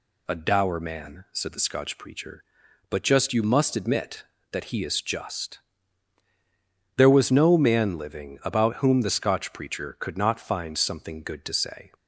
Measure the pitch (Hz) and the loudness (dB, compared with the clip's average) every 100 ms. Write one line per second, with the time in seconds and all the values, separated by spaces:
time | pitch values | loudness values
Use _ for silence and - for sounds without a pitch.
0 | _ _ - 85 80 101 98 85 82 80 | _ _ -8 -4 2 2 2 -2 -6 -8
1 | 76 73 - - 80 76 - 76 73 - | -12 -18 -12 -8 -8 -4 -4 -4 -6 -10
2 | - 80 - - _ _ _ _ _ 98 | -14 -14 -14 -16 _ _ _ _ _ -4
3 | - 139 - 117 107 131 - 110 98 120 | 4 4 4 0 4 2 2 -2 -2 -2
4 | - - - _ _ 95 - 110 78 - | -4 -14 -18 _ _ -8 -6 -6 -4 -4
5 | - 87 - - - - _ _ _ _ | -4 -8 -8 -10 -12 -14 _ _ _ _
6 | _ _ _ _ _ _ _ _ _ - | _ _ _ _ _ _ _ _ _ 6
7 | 131 139 123 131 165 175 131 113 104 82 | 8 8 6 4 6 6 4 4 2 -2
8 | 73 76 71 69 92 - 113 - 135 131 | -8 -10 -12 -8 -2 2 2 2 2 4
9 | 104 - 104 92 - - 71 - 73 - | 2 0 0 -2 -4 -12 -12 -8 -10 -8
10 | - 87 104 113 - 95 85 78 - 82 | -8 0 0 0 -4 -4 -4 -4 -4 -4
11 | - 80 78 73 - - - - - _ | -10 -10 -10 -12 -6 -6 -6 -8 -20 _